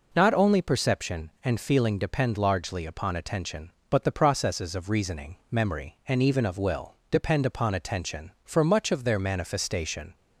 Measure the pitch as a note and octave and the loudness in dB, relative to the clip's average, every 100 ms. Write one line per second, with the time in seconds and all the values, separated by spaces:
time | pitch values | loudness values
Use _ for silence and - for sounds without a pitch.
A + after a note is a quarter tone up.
0 | _ E3 G3 A#3+ G3+ G3+ - C3+ - G2 | _ 4 4 6 6 4 2 0 2 0
1 | - E2+ D#2+ _ C3 A#2 - C3+ A#2 G2 | -2 -6 -8 _ -2 -2 2 2 4 0
2 | G2 - B2+ G#2 G2 F#2+ - F2+ G2 - | -2 0 0 2 2 2 -2 -6 -6 -6
3 | G2 F2 - G2+ F2 D2+ D#2+ _ _ C#3 | -4 -4 -4 -6 -6 -10 -14 _ _ 0
4 | D3 - D3+ C3+ G#2+ - F2+ F2+ F2 A2 | 0 2 2 2 -2 -4 -6 -6 -2 -2
5 | F#2+ D#2 D2 F2 _ A#2 G#2+ D2+ C#2+ _ | 0 -6 -10 -16 _ 0 0 -2 -8 _
6 | - B2+ C3+ C3 G#2+ F#2+ F#2+ D2 - _ | -4 2 2 2 0 0 -2 -2 -6 _
7 | _ D#3+ - D3+ C3 - A2+ F#2 - G2 | _ -2 2 0 0 -2 -2 -2 -4 -6
8 | D#2 D2+ E2 _ - E3 D#3 G#3+ - D#3 | -6 -10 -14 _ -2 0 4 2 0 -2
9 | B2 G#2 F#2+ F#2 F2 G2 - F#2+ D#2 - | 0 0 0 -2 -4 -4 -2 -4 -4 -8
10 | - _ _ _ | -12 _ _ _